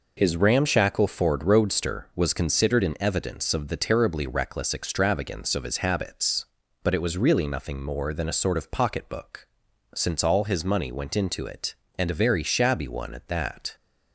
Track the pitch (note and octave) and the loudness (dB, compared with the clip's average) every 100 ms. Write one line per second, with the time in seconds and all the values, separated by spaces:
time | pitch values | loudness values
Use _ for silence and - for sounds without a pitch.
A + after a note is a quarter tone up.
0 | _ - F#2+ E2+ G2+ B2+ D3 A#2 G2 - | _ 0 2 4 4 4 4 4 2 2
1 | G2+ - E2+ C#2+ D#2 A2 G#2 - C#2 G#1 | 0 2 2 2 6 6 4 0 -4 -6
2 | - - E2+ - E2 - A2 A#2+ F#2 - | -10 -2 0 2 0 2 4 4 2 0
3 | G2+ F2+ - - - D#2+ D2 D#2+ - A2+ | 0 0 -4 -8 -4 -2 -2 -6 0 2
4 | A2+ D#2+ C2+ C2 C2 - B1+ C2 - - | 2 0 -2 -2 -4 -4 -4 -6 -6 0
5 | G2 E2 C#2 G#1 - D2+ B1 - F#2 F2 | 0 0 -4 -6 -4 -4 -4 -4 -2 -2
6 | - - - - - _ _ _ - E2+ | -4 -4 -4 -4 -6 _ _ _ 0 0
7 | E2+ F2 B2+ B2+ D2 C2+ - C#2 C#2 C#2+ | 0 2 2 2 0 -4 -6 -6 -4 -4
8 | C#2+ D#2 D#2+ - F#2+ E2 - - B2 - | -4 -2 -2 0 0 0 -2 -2 -2 -2
9 | - - - - _ _ _ _ _ - | -8 -12 -12 -20 _ _ _ _ _ -4
10 | F2+ D#2+ E2 F#2+ G#2 F2+ F2+ G2+ C2+ C2 | -2 0 2 2 2 -2 0 0 -2 -6
11 | C#2+ G#2 F#2+ - A#1 - - - _ - | -4 -2 -2 -4 -8 -8 -10 -10 _ -4
12 | E2+ D#2+ A#2 F#2+ - - B2 G#2 C2 A#1+ | -2 0 2 2 0 2 2 0 -4 -6
13 | A1 A#1 - E2+ C#2 - - - _ _ | -8 -10 -4 -4 -4 -6 -14 -14 _ _
14 | _ | _